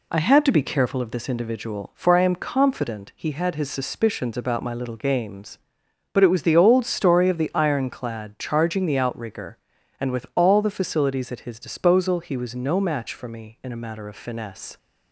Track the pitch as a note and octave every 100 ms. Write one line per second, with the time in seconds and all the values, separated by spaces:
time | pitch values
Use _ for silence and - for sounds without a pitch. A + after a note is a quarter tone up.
0 | _ E3 E3+ C#4+ D4 E3+ C3+ C#3+ B2+ C3
1 | A2+ A#2+ - A#2+ A2+ A2+ A2+ G#2 - _
2 | - F3 F#3 F3+ - C4 C#4 C4 C3+ G#2
3 | G2 _ D#3 C#3 F3+ D#3 C#3 - - -
4 | A3 - B2 A#2 A#2+ A#2+ B2 A#2+ A#2+ A2+
5 | C#3 C3 A2 G2 G2+ - _ _ _ _
6 | _ G3 F#3+ F3+ E3 D#3+ G3 B3+ - -
7 | F#3 F3 F3+ E3+ D#3+ - D3+ C#3+ C3 -
8 | A#2+ A2+ G#2+ _ - D3+ E3+ F#3+ F3+ C3+
9 | B2+ - A#2 - F2+ - _ _ _ _
10 | C3 B2+ - - F3+ G#3 G3+ - F#3 D#3
11 | C#3 C3 B2+ B2 - A2+ - - F3 F#3
12 | F3+ F3 - B2+ A#2+ B2 C3 F#3 F#3+ C#3
13 | A2+ - A#2 A2+ A2 - C3 A#2 A#2 G#2+
14 | G#2 G2+ - A2+ G#2+ F#2 - - _ _
15 | _